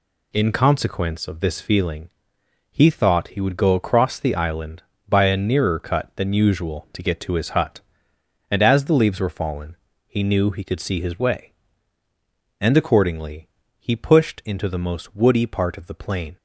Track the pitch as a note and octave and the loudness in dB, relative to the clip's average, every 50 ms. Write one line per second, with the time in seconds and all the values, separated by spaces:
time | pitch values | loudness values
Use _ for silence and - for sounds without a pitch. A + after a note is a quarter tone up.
0 | _ _ _ _ _ _ - G#2 G#2+ A2 G#2+ - C3 C#3 D3 - - G#2 - - | _ _ _ _ _ _ -2 0 0 0 0 2 4 4 4 2 0 -6 -4 -2
1 | F2 E2 D#2+ - - - E2 D#2+ - F#2 - - - - G#2+ G2+ F#2 E2+ D#2 D#2 | -4 -4 -4 -6 -10 -12 -6 -2 -2 -2 -2 -4 -2 0 0 2 2 -2 -6 -8
2 | E2+ - _ _ _ _ _ _ _ _ _ _ _ _ _ - D3 E3 - _ | -12 -16 _ _ _ _ _ _ _ _ _ _ _ _ _ 4 4 4 4 _
3 | A2 G2 F2 E2+ - - - G2+ G2 G2 F#2 - G2+ F#2+ F#2 F2+ - - - A#2+ | 2 2 2 2 -2 -4 -8 -6 -4 -4 -2 0 2 2 2 2 0 2 2 2
4 | B2 B2+ - - - C3 A#2 F2 E2+ E2 D#2+ D#2+ D#2+ D#2 E2 - _ _ _ _ | 2 2 -2 -4 -4 -4 -2 -2 -4 -4 -4 -6 -8 -10 -12 -16 _ _ _ _
5 | _ _ G2+ G2+ G2 F#2+ F#2+ F#2+ G2 G#2 B2+ C#3+ C3 F#2+ E2 D#2 - - F#2 D#2+ | _ _ 4 4 4 4 2 0 0 0 2 2 2 0 0 -2 -4 -4 -4 -4
6 | - _ _ - G2 G2 G2+ G#2 G#2+ G#2 F#2+ E2+ F2 D#2+ D2+ D2+ - _ - - | -4 _ _ -6 -4 0 2 4 4 4 2 0 -4 -8 -8 -10 -12 _ -16 -6
7 | F#2 F2+ E2+ _ - - F2 E2 D#2+ - - F2+ E2 - _ - _ _ _ _ | -4 -4 -4 _ -4 -4 -4 -4 -4 -2 -2 -2 -2 -2 _ -20 _ _ _ _
8 | _ _ _ _ _ _ _ _ _ _ G#2 F#2+ G#2 A2+ C3+ C#3+ C#3 D3+ E3 C3+ | _ _ _ _ _ _ _ _ _ _ 0 2 4 4 4 2 2 0 2 2
9 | A2+ G#2+ G2 G2 F#2+ F2 - - E2 D#2 D2+ D2 D2+ D2+ E2+ _ _ _ _ _ | 2 2 2 -2 -6 -6 -4 -6 -6 -6 -6 -8 -12 -14 -16 _ _ _ _ _
10 | _ _ _ G2+ G2+ G2+ G2+ G2 G2+ G#2 G2 G2 F#2+ - - F#2 - - G2 E2+ | _ _ _ -4 -2 0 0 2 0 0 -2 -4 -6 -6 -6 -6 -4 -6 -4 -4
11 | E2 F2 F2 - B2 B2 - - - _ _ _ _ _ _ _ _ _ _ _ | -4 -6 -4 -2 -2 -2 -2 -4 -10 _ _ _ _ _ _ _ _ _ _ _
12 | _ _ _ _ _ _ _ _ _ _ _ _ G#2 A2+ C3+ D#3 - - A#2+ G#2+ | _ _ _ _ _ _ _ _ _ _ _ _ 0 2 2 2 4 4 4 4
13 | F#2+ F2 E2 D#2+ D#2+ D2+ D2+ D#2+ - _ _ _ _ _ _ _ _ - A#2 - | 4 2 -2 -6 -8 -10 -12 -14 -16 _ _ _ _ _ _ _ _ -4 -4 -4
14 | - - D#3 D#3+ D#3 - - - _ G#2+ G2+ F#2+ - F#2+ F2+ F2 F2 F2 F2 E2+ | 2 4 4 4 4 2 -12 -14 _ -8 -6 -4 -4 -4 -4 -4 -4 -4 -6 -6
15 | - - _ G2+ A2 B2+ B2 A#2 A#2 A2+ - - F#2 F2+ - G2+ F2 - F#2 _ | -10 -16 _ 2 2 4 4 2 -2 -2 -2 -4 -4 -4 -4 -10 -14 -14 -14 _
16 | - - G2+ F2+ E2 D2+ - _ | -8 -6 -6 -6 -6 -10 -12 _